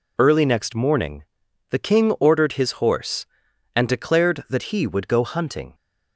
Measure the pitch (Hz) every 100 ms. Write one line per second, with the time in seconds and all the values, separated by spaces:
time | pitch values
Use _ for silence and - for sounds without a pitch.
0 | _ - 135 156 143 117 - 117 131 147
1 | 76 73 - _ _ _ _ - - 214
2 | 220 - 147 156 151 - 127 - 117 78
3 | - - - _ _ _ _ - 120 123
4 | - 165 175 147 - 123 - 214 117 95
5 | - 120 120 165 160 - 64 - _ _
6 | _